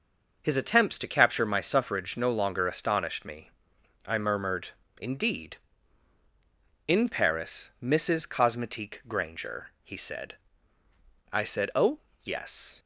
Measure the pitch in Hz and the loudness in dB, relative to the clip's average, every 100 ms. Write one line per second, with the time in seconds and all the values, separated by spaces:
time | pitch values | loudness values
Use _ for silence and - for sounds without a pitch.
0 | _ _ _ _ - 135 - 233 220 - | _ _ _ _ 0 0 4 4 4 -2
1 | - - 120 - 107 101 - 139 - 95 | -4 4 4 6 2 0 2 0 2 -4
2 | 92 - 123 113 98 92 90 - - 104 | -4 -2 0 2 0 2 -2 0 0 0
3 | 85 - 85 76 - _ _ _ _ _ | 0 -8 -10 -14 -18 _ _ _ _ _
4 | - 110 104 104 95 92 - - _ - | -4 -2 0 0 0 -4 -6 -18 _ -10
5 | 117 135 233 127 80 - _ _ _ _ | -6 -2 -2 -4 -10 -18 _ _ _ _
6 | _ _ _ _ _ _ _ _ - 185 | _ _ _ _ _ _ _ _ 0 2
7 | 240 - 92 80 82 - - _ 123 156 | 2 2 2 2 -4 -8 -12 _ 0 2
8 | - 160 - - 123 117 120 - 104 - | 2 0 -2 2 2 2 -6 -6 -10 -12
9 | 113 107 80 85 - 58 - _ - 92 | -4 -4 -4 -6 -8 -8 -12 _ -14 -10
10 | - - 65 - _ _ _ _ _ _ | -8 -8 -10 -14 _ _ _ _ _ _
11 | - _ _ 101 104 - 101 - 196 302 | -20 _ _ -2 0 0 0 4 4 2
12 | _ _ - 78 - - - - | _ _ -6 -6 -6 -8 -8 -10